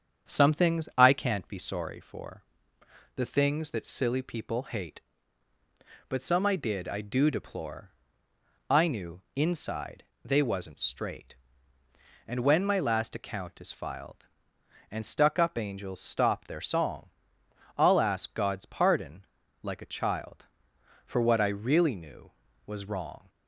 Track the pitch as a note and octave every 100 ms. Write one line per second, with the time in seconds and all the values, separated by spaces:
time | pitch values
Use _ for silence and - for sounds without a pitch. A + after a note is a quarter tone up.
0 | _ _ - - C#3+ D#3 E3+ E3 D#3 -
1 | B2+ C#3 B2+ G#2 - F#2+ - F#2 E2+ F#2
2 | - - G1+ - _ _ _ _ _ -
3 | _ - A#2+ - C#3+ D3+ D#3 A#2 - -
4 | B2 B2+ B2+ A#2 - A2+ C#3 G#2+ F2 -
5 | _ _ _ _ _ _ _ _ _ -
6 | _ C3 - F3 G3+ F#3+ A#2 G2 F2 G#2
7 | G#2 B2+ D3+ A#2+ - F2+ D#2 D#2 F#2 _
8 | _ _ _ _ _ _ _ C#3+ E3+ A#2
9 | F2 F2 _ - E3 F3 - D#2 C#2 -
10 | _ _ - C#3 C3 F#2+ G2 - - -
11 | G#2 D#2+ - - _ _ _ _ _ _
12 | - - - B2 B2+ D#3+ G3 G3+ C3 A2+
13 | A2+ - - G#2 F2 - F2 - D#2 C2+
14 | C#2+ - _ _ _ _ _ - _ A2
15 | A2 - D3+ - C3 - G#2 F#2+ G2 F#2+
16 | - - A#2+ G#2 - D#2+ - E3 C#3+ D#2+
17 | - _ _ _ _ _ - - D#3+ F#3
18 | A2 F#2+ - - G2+ G2 - - F#3 D3+
19 | D2+ E2+ _ _ _ _ G2 F#2 - -
20 | A2 E2+ - - - _ _ _ _ -
21 | _ B2+ A#2 A2+ G#2 G2+ A2+ D#3+ E3 G2
22 | D#2 - - _ _ _ - G#2 G2 G2
23 | D#2 - - _